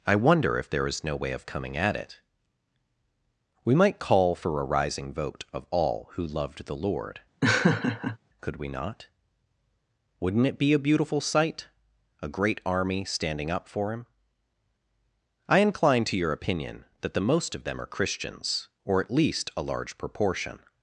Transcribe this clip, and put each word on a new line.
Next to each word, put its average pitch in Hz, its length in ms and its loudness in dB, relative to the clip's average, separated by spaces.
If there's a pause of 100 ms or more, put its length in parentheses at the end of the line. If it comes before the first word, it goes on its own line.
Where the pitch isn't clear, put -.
I 101 100 6
wonder 113 420 4
if 65 120 -4
there 69 180 0
is 69 160 -4
no 76 120 -2
way 67 160 -2
of 64 140 -6
coming 67 320 -6
at 92 180 0
it? - 260 -10 (1400)
We 120 120 4
might 190 240 4
call 92 340 4
for 82 260 -2
a 69 40 0
rising 69 500 -2
vote 73 400 -6
of 67 160 -8
all 67 440 0
who 87 120 -4
loved 73 400 -6
the 76 100 -6
Lord; 76 440 -4 (1200)
could 73 160 -8
we 71 120 -8
not? 69 400 -8 (1120)
Wouldn't 104 280 2
it - 120 -4
be 143 140 2
a 151 60 4
beautiful 147 420 2
sight? - 480 0 (540)
a 80 60 -6
great 98 360 0
army 95 400 0
standing 78 460 -4
up 90 180 -4
for 104 240 -4
him! 120 140 -8 (1400)
I 165 120 6
incline 156 480 4
to - 100 -2
your 85 160 0
opinion 73 540 -4 (160)
that 85 100 -6
the 90 80 0
most 135 340 0
of 67 100 -12
them 65 180 -6
are 60 40 -8
Christians, - 840 -6 (160)
or 95 160 2
at - 80 -8
least 127 480 0
a 82 40 -4
large 64 360 -6
proportion. 85 680 -4 (180)